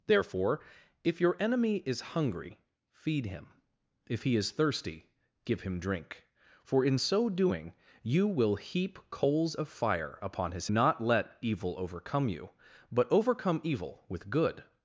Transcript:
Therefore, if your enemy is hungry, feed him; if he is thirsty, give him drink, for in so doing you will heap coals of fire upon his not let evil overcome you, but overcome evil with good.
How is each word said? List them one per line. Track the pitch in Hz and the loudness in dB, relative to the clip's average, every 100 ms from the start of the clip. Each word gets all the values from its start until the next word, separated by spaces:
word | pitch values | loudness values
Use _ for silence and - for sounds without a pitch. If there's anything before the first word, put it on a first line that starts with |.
| - | 4
Therefore, | 208 92 92 98 147 - - _ _ | 4 4 0 0 0 -6 -20 _ _
if | - 165 | -4 2
your | 175 180 | 2 2
enemy | 214 254 226 208 | 0 2 2 0
is | - 120 - | -2 -4 -4
hungry, | 165 143 85 71 - _ _ _ | -2 -2 -2 -10 -16 _ _ _
feed | _ - 151 | _ -2 -2
him; | 110 80 - _ _ _ _ _ _ | -2 -8 -14 _ _ _ _ _ _
if | 120 | -2
he | 131 | 2
is | 113 98 | 2 0
thirsty, | - 156 - 90 80 _ _ _ _ | 0 0 0 -6 -12 _ _ _ _
give | - 107 | -4 -2
him | 95 90 | -2 -4
drink, | 92 92 78 - _ _ _ _ | -2 -4 -6 -18 _ _ _ _
for | - 135 | 0 2
in | 135 131 | 4 0
so | - 202 233 | 0 0 0
doing | 180 185 85 80 - _ - | 2 0 0 -6 -18 _ -10
you | 110 151 208 | 0 2 2
will | 175 110 | 2 2
heap | 101 - 180 190 - _ | 0 -2 -4 -4 -8 _
coals | - 139 151 165 | 0 2 2 0
of | 147 151 | -4 -8
fire | - 113 90 73 - | -2 0 0 -2 -8
upon | 98 - 90 | -8 -4 -4
his | 90 - | -4 0
not | 107 135 - | 2 2 2
let | 113 113 - - | 2 2 2 -6
evil | 117 104 90 80 | -4 -2 -4 -4
overcome | 90 87 - 143 131 | -8 -8 -4 -2 -2
you, | 78 - _ - - _ | -4 -10 _ -20 -20 _
but | 120 - | 0 4
overcome | 190 233 240 196 160 | 4 2 0 0 -2
evil | 165 120 78 - _ | -2 -4 -6 -12 _
with | 87 98 | -10 -2
good. | 135 131 - - _ | 0 0 -2 -20 _